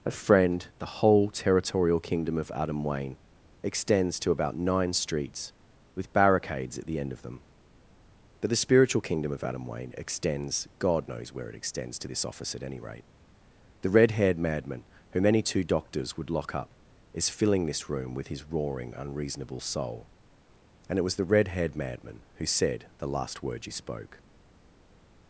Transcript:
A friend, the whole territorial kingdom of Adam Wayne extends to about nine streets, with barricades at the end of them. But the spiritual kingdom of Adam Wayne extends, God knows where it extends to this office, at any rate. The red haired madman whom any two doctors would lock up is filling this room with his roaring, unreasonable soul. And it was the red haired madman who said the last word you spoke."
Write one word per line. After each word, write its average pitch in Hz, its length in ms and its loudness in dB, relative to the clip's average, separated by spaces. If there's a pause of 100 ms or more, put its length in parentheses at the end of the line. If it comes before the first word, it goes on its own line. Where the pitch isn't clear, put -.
A 120 80 0
friend, 90 540 6 (140)
the 82 80 -8
whole 104 420 6
territorial 90 680 2
kingdom 80 400 -2
of 78 160 -6
Adam 76 280 -2
Wayne 69 340 -4 (460)
extends 95 580 0
to 92 100 2
about 76 240 0
nine 90 380 0
streets, - 600 -4 (400)
with - 180 -10
barricades 87 680 4
at - 80 -10
the 80 100 -4
end 69 140 -4
of 62 100 -12
them. 60 220 -12 (960)
But 104 100 -2
the 113 60 2
spiritual 127 480 4
kingdom 76 280 -2
of 69 120 -6
Adam 64 240 -6
Wayne 60 320 -10
extends, 71 680 -4 (120)
God 82 280 0
knows 60 240 -10
where 64 180 -10
it 55 60 -14
extends 62 440 -8
to - 80 -10
this 65 200 -6
office, - 300 -8
at 62 80 -10
any 67 160 -8
rate. 57 260 -14 (760)
The 95 80 -2
red 110 240 8
haired 95 260 4
madman 71 460 -2 (260)
whom 95 160 4
any 110 160 6
two 95 220 0
doctors 78 520 -2
would 78 140 -8
lock 76 240 -4
up - 200 -6 (380)
is 87 160 -4
filling 98 380 2
this - 220 -6
room 65 260 -6
with 67 140 -8
his 73 180 -8
roaring, 69 480 -4
unreasonable 69 640 -8
soul. 58 500 -6 (800)
And 92 80 -2
it 90 60 2
was 92 140 -2
the 98 80 -2
red 104 240 4
haired 85 260 -2
madman 62 480 -8 (120)
who 78 120 -6
said - 400 -2 (120)
the 73 100 -8
last 69 340 -6
word 60 240 -8
you 104 60 -12
spoke." - 500 -14 (1080)